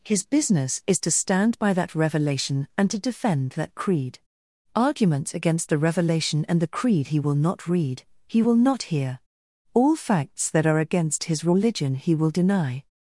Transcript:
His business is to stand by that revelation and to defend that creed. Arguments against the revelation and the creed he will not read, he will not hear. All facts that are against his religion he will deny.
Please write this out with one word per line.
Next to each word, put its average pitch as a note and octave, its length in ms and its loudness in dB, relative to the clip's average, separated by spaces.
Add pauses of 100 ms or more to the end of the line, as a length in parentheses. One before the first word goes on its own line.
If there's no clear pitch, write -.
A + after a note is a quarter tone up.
His G#3 200 -2
business F#3+ 640 0
is F#3+ 140 2
to E3+ 100 -2
stand G3+ 480 0
by G3+ 140 0
that F3 200 -2
revelation D3 720 -2 (100)
and G3+ 120 2
to A3 80 -4
defend F#3 540 -2
that - 240 -8
creed. C#3 440 -4 (560)
Arguments G#3 580 0
against E3 360 -2
the D#3+ 80 2
revelation E3 720 0
and F3 100 2
the E3 80 0
creed G3 400 0
he D3+ 120 0
will C#3+ 160 0
not D#3 320 -2
read, D#3+ 360 -2 (240)
he A3+ 140 2
will A#3 160 2
not B3 280 2
hear. C3 360 -4 (540)
All C#4+ 220 4
facts - 560 -2
that D#3 140 2
are D#3 140 4
against D#3+ 460 -2
his D#3 180 -2
religion F3 520 0
he D#3 200 0
will D#3 140 2
deny. F3 540 0 (240)